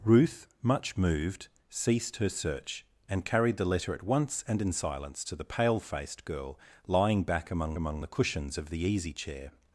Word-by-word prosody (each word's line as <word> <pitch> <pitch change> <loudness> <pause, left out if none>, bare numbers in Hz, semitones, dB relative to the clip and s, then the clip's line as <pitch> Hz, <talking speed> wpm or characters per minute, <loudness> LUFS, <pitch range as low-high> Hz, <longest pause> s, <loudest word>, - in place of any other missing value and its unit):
Ruth, 115 +8 +7 0.2
much 130 +4 +2
moved, 90 0 +1 0.2
ceased 115 0 +1
her 100 -4 +1
search, - - -4 0.2
and 95 -2 -2
carried 115 +3 +3
the 95 -3 +1
letter 90 0 0
at - - -8
once 135 +8 +1
and 110 -2 +1
in 95 -4 0
silence 70 -2 -3
to - - -5
the - - -9
pale 115 -1 +3
faced - - -7
girl 70 0 -7 0.3
lying 100 +2 +5
back 85 0 -1
among 80 -3 -2
among 75 -3 -3
the 75 - -8
cushions 70 -1 0
of 75 - -7
the 85 0 -4
easy 90 -3 0
chair. 70 +1 -8
90 Hz, 185 wpm, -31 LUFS, 80-115 Hz, 0.3 s, Ruth